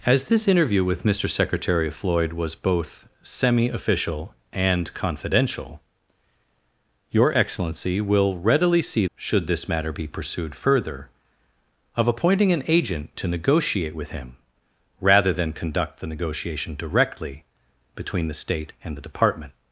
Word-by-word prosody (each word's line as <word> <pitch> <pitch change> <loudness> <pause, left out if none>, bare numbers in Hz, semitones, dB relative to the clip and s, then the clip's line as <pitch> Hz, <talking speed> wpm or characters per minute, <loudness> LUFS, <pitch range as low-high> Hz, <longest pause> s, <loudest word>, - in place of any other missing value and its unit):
As 130 +2 +4
this 225 +6 +2
interview 155 - +4
with 90 0 -2
Mister 105 -1 +2
Secretary 80 -3 0
Floyd 85 -1 -1
was 85 -1 -3
both 85 -4 -3
semi 120 -1 +2
official 85 -9 -2 0.2
and 90 -3 0
confidential, - - -1 1.3
your - - +4
Excellency 90 +2 0
will 100 -2 +2
readily 170 - +4
see 110 -9 +2
should - - -1
this - - -1
matter 80 -1 -2
be 75 +1 -7
pursued 80 0 -5
further, 135 -2 -1 0.8
of 115 0 +1
appointing 185 - +3
an 155 -6 0
agent 100 - 0
to 95 - -3
negotiate 85 - +1
with - - -8
him, 65 -1 -11 0.6
rather 95 0 +6
than 85 -2 -2
conduct 80 -1 -4
the - - -8
negotiation 80 0 -4
directly 75 -1 -1 0.5
between 85 -2 -4
the 75 - -5
State 80 +1 -2
and 75 -3 -8
the - - -12
Department - - -1
90 Hz, 135 wpm, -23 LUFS, 80-115 Hz, 1.3 s, rather